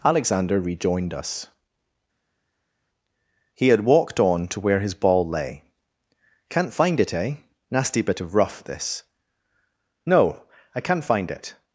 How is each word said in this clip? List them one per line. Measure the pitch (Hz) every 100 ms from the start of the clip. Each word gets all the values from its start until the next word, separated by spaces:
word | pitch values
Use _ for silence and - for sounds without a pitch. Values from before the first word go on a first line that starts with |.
Alexander | 156 160 120 95 92 98
rejoined | 87 85 92 90 90
us. | 76 - - - _ _ _ _ _ _ _ _ _ _ _ _ _ _ _ _ _ _ _ _
He | _ 127
had | 110
walked | 110 156 - -
on | 95 87 87
to | -
where | 101 98
his | 101
ball | 92 98 92 82
lay. | 80 67 73 _ _ _ _ _ _ _ _ _
"Can't | 170 143
find | - 170 151
it, | 98
eh? | 82 110 147 _ _ _
Nasty | 127 135 117
bit | 104 92
of | 85
rough, | 101 98 -
this!" | - 69 - - _ _ _ _ _ _ _ _ _ _ -
"No, | 175 92 73 _ _ _
I | 127
can't | - 180
find | - 107 87
it. | 85 - - _